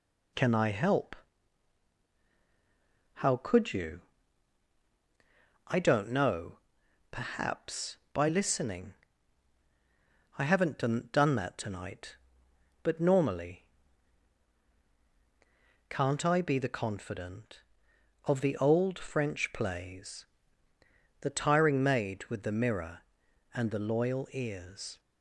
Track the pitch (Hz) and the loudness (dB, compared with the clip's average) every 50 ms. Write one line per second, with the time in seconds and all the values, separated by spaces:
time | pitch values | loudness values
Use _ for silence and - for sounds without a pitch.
0 | _ _ _ _ _ _ _ - 135 123 113 110 110 110 104 98 147 196 190 - | _ _ _ _ _ _ _ 2 4 4 4 4 2 2 0 0 2 2 2 2
1 | - - - - _ _ _ _ _ _ _ _ _ _ _ _ _ _ _ _ | 0 -4 -16 -18 _ _ _ _ _ _ _ _ _ _ _ _ _ _ _ _
2 | _ _ _ _ _ _ _ _ _ _ _ _ _ _ _ _ _ _ _ _ | _ _ _ _ _ _ _ _ _ _ _ _ _ _ _ _ _ _ _ _
3 | _ _ _ - - 139 127 127 - - - 240 220 - - 95 85 80 78 90 | _ _ _ 0 2 2 2 2 2 4 4 4 4 2 -4 -6 -6 -6 -10 -14
4 | - _ _ _ _ _ _ _ _ _ _ _ _ _ _ _ _ _ _ _ | -18 _ _ _ _ _ _ _ _ _ _ _ _ _ _ _ _ _ _ _
5 | _ _ _ _ _ _ _ _ _ _ _ _ _ - - 185 175 175 131 107 | _ _ _ _ _ _ _ _ _ _ _ _ _ -2 -2 2 4 4 4 4
6 | 101 110 120 139 143 123 95 82 85 - - _ _ _ _ _ _ _ _ _ | 2 -2 0 2 2 2 0 -2 -6 -12 -16 _ _ _ _ _ _ _ _ _
7 | _ _ - 127 123 - - - - - - - _ - - - - - - _ | _ _ -10 -10 -8 -8 -6 -4 -4 -4 -4 -6 _ -12 -10 -10 -10 -10 -12 _
8 | _ _ _ 139 147 160 160 190 196 - - - 160 113 92 90 90 95 - _ | _ _ _ 0 0 2 2 0 0 -2 -2 -2 -4 -6 -6 -8 -10 -14 -18 _
9 | _ _ _ _ _ _ _ _ _ _ _ _ _ _ _ _ _ _ _ _ | _ _ _ _ _ _ _ _ _ _ _ _ _ _ _ _ _ _ _ _
10 | _ _ _ _ _ _ _ - 143 147 190 185 185 156 120 - - 120 113 120 | _ _ _ _ _ _ _ -4 2 2 4 4 4 0 0 -2 -2 0 0 -2
11 | - - - 147 143 156 139 110 90 - - - - 107 95 90 92 92 101 - | -4 0 4 4 4 4 4 0 -2 -4 -8 -10 -10 -8 -8 -8 -8 -10 -12 -14
12 | - - - _ _ _ _ _ _ _ _ _ _ _ _ _ _ 165 160 160 | -18 -20 -20 _ _ _ _ _ _ _ _ _ _ _ _ _ _ -4 -2 0
13 | 165 175 190 190 160 117 92 85 85 90 90 - _ _ _ _ _ _ _ _ | 2 4 4 4 4 2 -2 -4 -8 -10 -12 -16 _ _ _ _ _ _ _ _
14 | _ _ _ _ _ _ _ _ _ _ _ _ _ _ _ _ _ _ _ _ | _ _ _ _ _ _ _ _ _ _ _ _ _ _ _ _ _ _ _ _
15 | _ _ _ _ _ _ _ _ _ _ _ _ _ _ _ _ _ _ - - | _ _ _ _ _ _ _ _ _ _ _ _ _ _ _ _ _ _ -2 0
16 | 139 135 147 143 - 170 175 180 180 - 139 135 123 123 - - 123 110 104 98 | 0 0 0 0 0 2 2 2 2 0 0 0 0 -4 -4 -4 -4 -4 -4 -6
17 | - - 107 101 90 90 92 107 110 _ - - _ _ _ _ _ _ _ _ | -8 -10 -10 -10 -8 -12 -12 -16 -16 _ -20 -20 _ _ _ _ _ _ _ _
18 | _ _ _ _ _ - 143 135 143 139 139 - 135 143 156 175 185 190 180 - | _ _ _ _ _ -2 0 0 0 -2 0 4 6 6 6 6 4 0 -2 -6
19 | - - - 156 147 147 151 143 - - - - 117 95 90 87 90 90 92 - | -12 -4 -2 -2 -2 -2 -2 -4 -6 -6 -4 -4 -4 -4 -4 -6 -10 -12 -14 -14
20 | - - - - - _ _ _ _ _ _ _ _ _ _ _ _ _ _ _ | -16 -16 -16 -16 -18 _ _ _ _ _ _ _ _ _ _ _ _ _ _ _
21 | _ _ _ _ - 147 - - - 147 147 151 160 156 139 131 135 139 135 123 | _ _ _ _ -6 -4 -4 0 4 4 6 6 6 6 6 4 4 4 4 2
22 | 104 95 95 - - - 117 104 - 113 104 110 120 123 110 90 82 82 85 - | 0 -2 -6 -10 -8 -8 -8 -6 -4 -2 0 0 0 0 0 -2 -4 -8 -12 -18
23 | _ _ _ _ _ _ _ _ _ _ - 123 120 107 113 101 104 104 113 117 | _ _ _ _ _ _ _ _ _ _ -4 -4 -2 -2 -2 -4 -2 -2 0 0
24 | 120 123 127 131 139 - - 135 127 113 101 90 87 87 98 - - - - _ | 0 0 -2 -4 -6 -8 -8 -6 -6 -6 -8 -10 -12 -16 -16 -14 -14 -14 -16 _
25 | _ _ _ _ | _ _ _ _